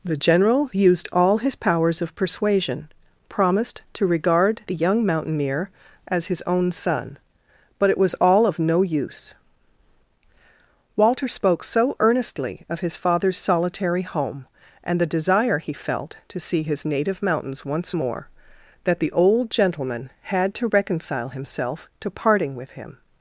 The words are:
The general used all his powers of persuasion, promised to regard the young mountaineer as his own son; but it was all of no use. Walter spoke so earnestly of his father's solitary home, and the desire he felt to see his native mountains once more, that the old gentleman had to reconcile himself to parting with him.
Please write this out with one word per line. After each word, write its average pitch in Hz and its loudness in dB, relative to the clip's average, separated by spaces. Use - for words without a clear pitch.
The 165 -2
general 208 4
used 185 4
all 185 4
his 254 -2
powers 165 0
of 165 -6
persuasion, 185 -2
promised 196 0
to 202 0
regard 175 2
the 180 -4
young 196 2
mountaineer 156 -2
as 175 -2
his 175 -4
own 180 0
son; 143 -4
but 196 4
it - 2
was 190 2
all 190 4
of 202 0
no 165 2
use. 160 -4
Walter 240 2
spoke - 0
so 254 0
earnestly 220 0
of 170 -6
his 170 -4
father's 180 0
solitary 175 0
home, 139 -4
and 175 0
the 170 4
desire 185 2
he 151 -6
felt - -6
to 180 -8
see 160 -2
his 151 -4
native 151 -2
mountains 151 -2
once 156 -4
more, 139 -4
that 175 0
the 156 -2
old 220 4
gentleman 135 -2
had 196 -2
to 247 -4
reconcile 160 0
himself 135 -6
to 208 -6
parting 180 0
with 127 -12
him. - -14